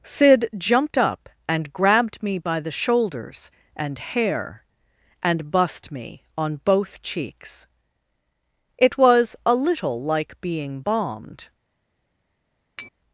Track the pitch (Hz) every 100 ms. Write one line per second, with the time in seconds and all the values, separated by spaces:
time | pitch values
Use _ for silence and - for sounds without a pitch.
0 | - - 285 262 226 208 - 240 294 -
1 | 170 95 - _ - 160 147 - 196 220
2 | 233 - 208 190 170 165 151 - - 240
3 | 214 139 120 - - _ _ - 147 135
4 | - 240 220 135 - 107 _ _ _ _
5 | _ _ 175 170 151 180 175 - - 139
6 | 117 113 _ - 156 151 - 190 202 -
7 | - 185 127 _ - - - _ _ _
8 | _ _ _ _ _ _ _ _ 254 -
9 | 254 240 233 - - 247 294 339 143 120
10 | 143 156 156 - 175 160 143 135 135 226
11 | 165 107 - - - _ _ _ _ _
12 | _ _ _ _ _ _ _ - - _
13 | _